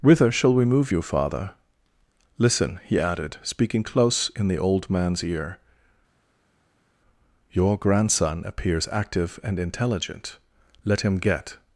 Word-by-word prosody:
Whither 140 -5 +7
shall 125 +1 +4
we 125 -1 +4
move 135 +2 +2
you, 85 -3 +1
father? - - -3 0.9
Listen," 120 0 +2
he - - 0
added, 85 -4 -2
speaking 115 -1 -1
close 120 0 +2
in 105 -6 -3
the 90 - 0
old 95 +1 0
man's 90 -2 -1
ear. 80 -3 -5 1.9
"Your 95 +3 +2
grandson 100 -5 +2
appears 90 -6 -2
active 100 -4 -3
and 95 -3 -4
intelligent. 95 +3 -4 0.5
Let 105 0 +1
him 100 -3 0
get - - -2
100 Hz, 130 wpm, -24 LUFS, 90-120 Hz, 1.9 s, Whither